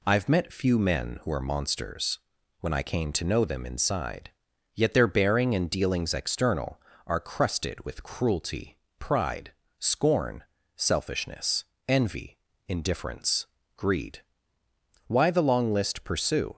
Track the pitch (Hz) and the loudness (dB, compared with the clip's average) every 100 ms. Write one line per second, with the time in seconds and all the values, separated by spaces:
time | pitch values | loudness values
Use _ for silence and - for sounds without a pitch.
0 | - 101 - 170 - - 127 117 95 78 | 2 2 4 2 0 -2 2 4 4 2
1 | 60 58 - 73 67 73 69 - 53 - | -2 -6 -4 -4 -2 -2 -2 -4 -6 -6
2 | - - _ _ _ _ 85 71 - 87 | -6 -6 _ _ _ _ -2 -2 -2 -2
3 | 78 - 85 113 107 67 62 62 - 95 | -2 -2 0 2 2 -2 -6 -4 -2 -2
4 | 62 50 - _ _ _ _ - 110 131 | -4 -8 -14 _ _ _ _ 0 2 6
5 | 117 101 98 117 127 101 87 95 95 87 | 6 6 4 4 2 2 0 0 2 2
6 | 82 69 - - 127 82 58 - - - | 0 -4 -4 0 2 0 -4 -10 -20 -20
7 | - 82 - - 135 - 67 - - - | -4 -4 -4 0 0 0 -6 -6 -10 -10
8 | - - 160 87 - - - _ _ _ | -14 0 2 2 -2 -8 -10 _ _ _
9 | - 139 76 60 - _ _ _ - - | -2 0 0 -4 -12 _ _ _ -4 0
10 | 147 131 62 52 - _ _ - - 80 | 2 2 -2 -8 -16 _ _ -6 0 0
11 | - - - - - - - _ - 131 | 0 -8 -8 -6 -4 -4 -8 _ 0 2
12 | 117 65 - _ _ _ - 87 78 85 | 2 -2 -12 _ _ _ -6 -2 -2 -2
13 | 62 - - - - _ _ _ 98 95 | -4 -6 -4 -4 -6 _ _ _ 0 2
14 | - - _ _ _ _ _ _ _ _ | -2 -14 _ _ _ _ _ _ _ _
15 | _ 117 160 175 147 123 117 101 101 - | _ 2 4 4 4 4 4 2 0 -4
16 | - 85 - 156 - | -4 -4 0 0 -2